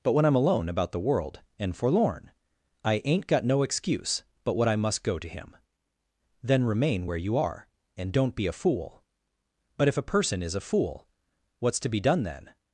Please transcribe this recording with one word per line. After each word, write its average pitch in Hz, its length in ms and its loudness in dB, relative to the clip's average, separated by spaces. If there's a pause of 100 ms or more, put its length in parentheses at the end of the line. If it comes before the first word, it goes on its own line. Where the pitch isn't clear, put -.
But 123 100 2
when 151 120 4
I'm 147 100 4
alone 127 320 2
about 87 240 0
the 90 80 -4
world 92 420 -2 (180)
and 95 160 -2
forlorn, 143 560 0 (520)
I 110 220 2
ain't 151 220 0
got 143 180 2
no 135 180 4
excuse - 600 -2 (200)
but 110 120 0
what 113 120 2
I 110 80 2
must 107 280 -2
go 90 160 -2
to 82 100 -10
him." - 260 -14 (880)
"Then 127 220 2
remain 110 420 0
where 87 140 -4
you 98 180 -2
are, - 320 -4 (300)
and 95 160 -6
don't 131 200 2
be 101 140 -2
a 82 60 -2
fool." 113 500 -4 (720)
"But 143 140 4
if - 80 -2
a - 140 -6
person 139 300 0
is 85 140 -6
a 98 80 -4
fool, 147 420 -2 (540)
what's 120 220 0
to 127 80 -4
be 107 100 0
done 135 240 2
then? 69 300 -10 (200)